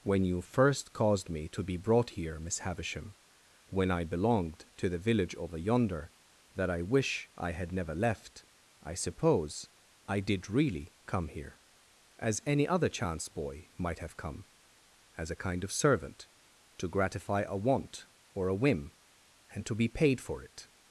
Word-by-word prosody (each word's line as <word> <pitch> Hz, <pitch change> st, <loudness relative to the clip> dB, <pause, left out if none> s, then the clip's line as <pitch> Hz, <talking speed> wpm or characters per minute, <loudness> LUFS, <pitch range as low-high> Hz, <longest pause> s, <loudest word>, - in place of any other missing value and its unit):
"When 100 Hz, -2 st, +4 dB
you 90 Hz, -1 st, 0 dB
first 130 Hz, +9 st, +4 dB
caused 105 Hz, -5 st, +3 dB
me 80 Hz, -2 st, -5 dB
to 100 Hz, -, -4 dB
be 90 Hz, 0 st, -3 dB
brought 115 Hz, +7 st, +4 dB
here, 80 Hz, -1 st, -6 dB
Miss 80 Hz, +2 st, -2 dB
Havisham, -, -, -6 dB, 0.5 s
when 95 Hz, -1 st, +2 dB
I 85 Hz, -1 st, +1 dB
belonged 85 Hz, 0 st, +1 dB
to 100 Hz, -, 0 dB
the 90 Hz, -, -2 dB
village 90 Hz, -1 st, +2 dB
over 80 Hz, -1 st, -7 dB
yonder, 100 Hz, -5 st, +1 dB, 0.4 s
that 95 Hz, -1 st, +1 dB
I 85 Hz, -1 st, -1 dB
wish 130 Hz, +9 st, +2 dB
I 85 Hz, 0 st, -3 dB
had 85 Hz, 0 st, -6 dB
never 90 Hz, -4 st, -3 dB
left, 110 Hz, +4 st, -1 dB, 0.4 s
I -, -, -9 dB
suppose 75 Hz, -, +1 dB, 0.4 s
I 100 Hz, 0 st, +1 dB
did 100 Hz, -1 st, -1 dB
really 125 Hz, -, +1 dB
come -, -, -2 dB
here, -, -, -12 dB, 0.6 s
as 110 Hz, -2 st, 0 dB
any 145 Hz, 0 st, +4 dB
other 185 Hz, +2 st, +4 dB
chance 80 Hz, -2 st, -3 dB
boy -, -, -8 dB
might -, -, -3 dB
have -, -, -11 dB
come, -, -, -9 dB, 0.7 s
as -, -, -6 dB
a -, -, -6 dB
kind 90 Hz, 0 st, -3 dB
of 100 Hz, -, -5 dB
servant, -, -, +3 dB, 0.5 s
to -, -, -3 dB
gratify 100 Hz, +1 st, 0 dB
a 100 Hz, -, -5 dB
want 125 Hz, +5 st, 0 dB, 0.3 s
or 95 Hz, -2 st, -1 dB
a 95 Hz, -, +2 dB
whim, 95 Hz, -, +2 dB, 0.6 s
and 100 Hz, +2 st, -8 dB
to 115 Hz, -, -2 dB
be 115 Hz, +2 st, +3 dB
paid 130 Hz, +3 st, +4 dB
for -, -, -7 dB
it?" -, -, -16 dB
95 Hz, 170 wpm, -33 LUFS, 85-115 Hz, 0.7 s, When